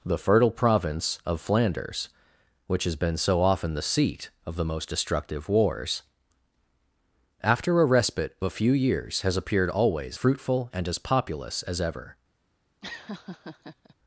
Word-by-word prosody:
The - - -1
fertile 115 +4 +5
province 105 -9 +1
of 85 -2 -2
Flanders, 105 0 -1 0.6
which 90 0 -1
has 85 -2 -2
been 85 +1 -2
so 90 0 +2
often 90 -3 +2
the 75 - -4
seat - - 0 0.2
of 80 - -7
the 85 -1 -2
most 80 0 -5
destructive 75 0 -3
wars, 105 -2 +1 1.4
after 125 - +3
a - - +7
respite 125 -6 +2
a 95 - 0
few 110 +8 +1
years, 130 -2 +1
has 95 -1 0
appeared 95 0 0
always 65 -7 0
fruitful 130 -1 0
and 90 -1 -4
as 90 0 -2
populous 120 - -2
as 90 0 -5
ever. 85 -1 -6
95 Hz, 135 wpm, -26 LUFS, 85-120 Hz, 1.4 s, a